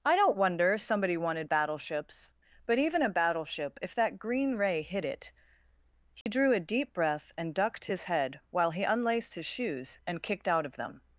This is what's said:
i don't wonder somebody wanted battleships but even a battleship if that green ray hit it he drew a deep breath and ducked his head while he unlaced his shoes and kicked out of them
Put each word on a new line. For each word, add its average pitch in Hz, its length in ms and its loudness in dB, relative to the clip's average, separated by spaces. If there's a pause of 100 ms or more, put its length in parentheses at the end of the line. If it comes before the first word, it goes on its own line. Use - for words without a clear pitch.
i 311 120 4
don't 381 200 4
wonder 190 440 2
somebody 196 360 2
wanted 165 320 -2
battleships 151 840 -2 (320)
but 233 140 2
even 311 240 2
a 226 60 2
battleship 165 720 0
if - 140 -8
that 214 220 0
green 262 360 -2
ray 196 260 0
hit 180 240 -4
it - 260 -6 (840)
he - 160 -8
drew 262 240 4
a 202 60 2
deep 226 340 -2
breath 151 420 0
and 165 180 -4
ducked 202 300 0
his 190 200 -2
head 139 360 -2 (100)
while 170 200 2
he 175 140 -4
unlaced 233 500 0
his 165 100 -8
shoes 151 600 -4
and 175 160 -6
kicked 196 260 -4
out 165 160 2
of 135 140 -10
them 120 240 -8 (160)